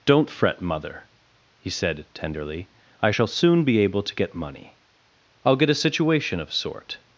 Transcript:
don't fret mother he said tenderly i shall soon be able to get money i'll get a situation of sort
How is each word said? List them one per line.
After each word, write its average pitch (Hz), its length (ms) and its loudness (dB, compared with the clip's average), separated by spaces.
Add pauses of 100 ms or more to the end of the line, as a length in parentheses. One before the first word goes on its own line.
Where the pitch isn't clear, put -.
don't 147 240 6
fret - 320 0
mother 78 480 -6 (500)
he - 100 -8
said 80 440 -4
tenderly 78 560 -8 (320)
i 110 100 2
shall 107 180 0
soon 170 380 4
be 120 140 4
able 101 240 2
to - 120 -8
get - 200 -2
money 73 420 -12 (680)
i'll 135 120 4
get 143 120 2
a 147 60 2
situation 151 640 0
of 78 140 -8
sort - 460 -8 (180)